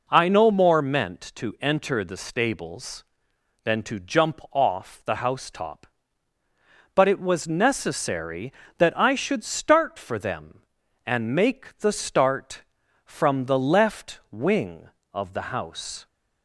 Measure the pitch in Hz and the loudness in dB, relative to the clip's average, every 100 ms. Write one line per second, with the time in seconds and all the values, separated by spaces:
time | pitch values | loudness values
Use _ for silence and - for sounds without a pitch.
0 | _ 151 175 202 226 196 180 156 139 139 | _ 4 6 6 6 6 4 4 2 -2
1 | 92 87 - - 117 - 135 151 - 120 | -2 -8 -16 -8 -8 -4 -2 -2 -2 -4
2 | 92 92 - - 117 87 82 95 - - | -4 -10 -8 -4 -2 -4 -10 -12 -14 -16
3 | _ _ _ _ _ _ - 110 - 104 | _ _ _ _ _ _ -2 -2 -4 -10
4 | 90 - 160 - - 139 120 90 - - | -2 0 0 -2 -6 0 0 0 -12 -12
5 | - 107 123 131 - - 80 73 - _ | -6 -4 -4 -6 -10 -12 -12 -12 -20 _
6 | _ _ _ _ _ _ _ _ _ - | _ _ _ _ _ _ _ _ _ 4
7 | 190 175 185 170 160 160 247 262 180 139 | 4 2 0 -2 -2 2 2 2 -6 -6
8 | - 87 82 82 123 - - _ 170 - | -4 -4 -6 -10 -12 -14 -20 _ 2 4
9 | 226 269 - 269 - - - 311 311 - | 0 0 -4 -6 -6 -8 4 4 4 -10
10 | - 113 101 80 78 98 _ _ _ _ | -8 -4 -4 -6 -10 -20 _ _ _ _
11 | - 120 113 147 233 - - _ 208 - | -4 -2 0 2 2 0 -14 _ -4 -2
12 | - - 131 135 - - _ _ _ _ | -2 2 2 0 -8 -20 _ _ _ _
13 | _ - 151 135 127 135 131 185 220 - | _ 0 2 2 0 0 2 4 2 -2
14 | - - _ 104 131 214 98 82 - _ | -18 -20 _ -4 0 0 -2 -10 -20 _
15 | _ 98 95 98 - 123 82 - - - | _ -6 -6 -6 -6 -6 -8 -12 -14 -16
16 | - _ _ _ | -18 _ _ _